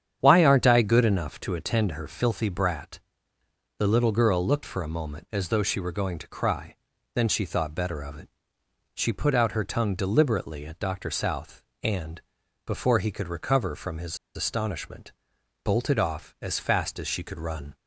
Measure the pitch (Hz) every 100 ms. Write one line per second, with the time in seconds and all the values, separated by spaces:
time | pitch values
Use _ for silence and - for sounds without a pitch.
0 | _ _ 135 165 156 135 127 120 104 117
1 | 117 95 76 - - 85 - 117 104 78
2 | 76 - 120 107 110 90 92 78 - -
3 | _ _ _ _ _ _ _ _ 101 117
4 | 117 104 117 90 92 147 - 98 80 82
5 | 78 73 - 101 87 110 101 104 90 87
6 | 95 85 - - 110 80 - _ _ _
7 | _ - 113 - 92 90 76 78 90 78
8 | 71 71 - _ _ _ _ _ _ -
9 | - 107 147 127 113 110 104 120 107 92
10 | 95 120 151 104 82 73 76 80 98 92
11 | - - 98 73 - - _ _ 117 98
12 | 80 85 _ _ _ _ - 104 127 117
13 | 104 - 85 85 - 135 95 73 90 82
14 | 85 - _ - - 117 107 85 - -
15 | - _ _ _ _ _ - 104 - 117
16 | 85 80 - _ 95 - - 101 82 -
17 | 80 - - 76 80 78 71 -